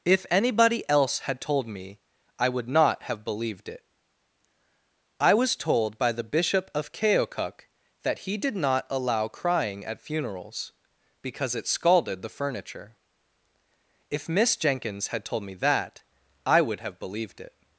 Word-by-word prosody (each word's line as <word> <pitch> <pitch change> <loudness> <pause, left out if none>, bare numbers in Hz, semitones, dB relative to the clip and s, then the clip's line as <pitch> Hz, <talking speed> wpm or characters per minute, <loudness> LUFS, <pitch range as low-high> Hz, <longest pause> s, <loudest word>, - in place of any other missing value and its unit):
If 190 +2 +4
anybody 230 +3 +4
else 145 -3 +4
had 135 -2 -4
told 140 -4 -1
me, 100 -1 -11 0.4
I - - +4
would 125 -2 -4
not 155 +4 +4
have 105 - -5
believed 105 -2 -5
it. - - -13 1.4
I - - +7
was 245 +3 +3
told 110 -1 0
by 120 -2 +2
the 115 0 -5
Bishop 175 - +1
of 150 0 -4
Keokuk 220 - 0 0.4
that - - -1
he 200 +2 -4
did 240 0 -2
not 135 -7 +1
allow 125 -5 0
crying 110 - -1
at 110 +2 -7
funerals, 145 - -6 0.5
because 130 -1 -3
it 115 - -5
scalded 170 - +3
the 110 - -7
furniture. 125 -5 -7 1.1
If 145 +2 -5
Miss 215 +8 +4
Jenkins 120 -9 -1
had 115 -3 -5
told 110 - -4
me 95 -1 -10
that, - - 0 0.4
I - - +7
would - - -3
have - - -8
believed 105 +1 -8
it. - - -15
130 Hz, 150 wpm, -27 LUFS, 110-175 Hz, 1.4 s, I